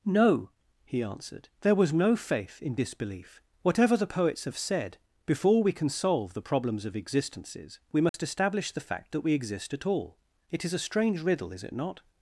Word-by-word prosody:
"No," 205 Hz, -, +5 dB, 0.3 s
he 125 Hz, -2 st, -2 dB
answered, 100 Hz, -4 st, -11 dB
"there 205 Hz, +1 st, +6 dB
was 190 Hz, -6 st, +4 dB
no 195 Hz, +8 st, +5 dB
faith 105 Hz, -, -4 dB
in 145 Hz, -6 st, -4 dB
disbelief, 100 Hz, -7 st, -6 dB, 0.2 s
whatever 235 Hz, +7 st, +6 dB
the 205 Hz, -3 st, 0 dB
poets 175 Hz, -2 st, 0 dB
have -, -, -7 dB
said. -, -, -2 dB, 0.3 s
Before 190 Hz, +9 st, +5 dB
we 195 Hz, -3 st, +3 dB
can 155 Hz, -4 st, -1 dB
solve 145 Hz, -, 0 dB
the 105 Hz, -, -7 dB
problems 120 Hz, -6 st, -1 dB
of 110 Hz, -, -7 dB
existences 135 Hz, +7 st, -5 dB
we 155 Hz, -, +3 dB
must 170 Hz, +1 st, +1 dB
establish 195 Hz, +4 st, 0 dB
the 155 Hz, -, -6 dB
fact -, -, -8 dB
that 155 Hz, -, -2 dB
we 160 Hz, -, +2 dB
exist 115 Hz, -6 st, -3 dB
at 145 Hz, +5 st, -6 dB
all. 195 Hz, 0 st, -2 dB, 0.3 s
It 170 Hz, +1 st, -4 dB
is 175 Hz, -, -2 dB
a 180 Hz, -, -1 dB
strange 215 Hz, -3 st, +1 dB
riddle, 165 Hz, -, 0 dB
is 95 Hz, -, -11 dB
it -, -, -10 dB
not?" -, -, -6 dB
160 Hz, 195 wpm, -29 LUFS, 120-195 Hz, 0.3 s, there